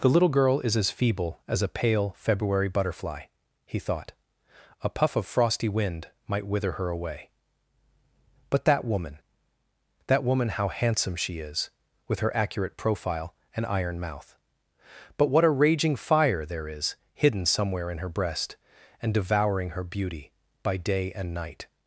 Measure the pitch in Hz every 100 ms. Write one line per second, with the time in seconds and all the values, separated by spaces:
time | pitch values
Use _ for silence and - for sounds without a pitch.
0 | 131 156 180 139 131 139 117 110 98 -
1 | 123 98 85 - - 95 98 - 120 107
2 | 101 - - 101 104 98 98 98 92 -
3 | 87 71 - _ _ _ _ 104 - 82
4 | - _ _ _ _ - - _ 104 -
5 | 104 110 98 - 117 - 110 104 101 82
6 | - _ - 104 101 101 95 85 90 85
7 | 85 73 - _ _ _ _ _ _ _
8 | _ _ _ _ _ 139 - 143 117 101
9 | 80 73 _ _ _ _ _ _ _ _
10 | - 131 123 131 117 101 101 - 120 110
11 | - 87 - 82 76 73 - _ _ _
12 | - 107 110 113 107 - 95 - 110 104
13 | 92 82 82 _ _ - 113 98 90 87
14 | 85 71 - _ _ _ _ _ - -
15 | - - 143 143 165 135 151 160 160 139
16 | - 156 147 87 78 85 78 78 - -
17 | _ - 147 104 87 - 98 92 87 82
18 | 90 85 87 82 - - _ - - _
19 | 113 107 92 104 107 98 90 90 90 101
20 | 95 82 - _ _ _ 104 95 92 95
21 | 92 - 92 85 82 - - _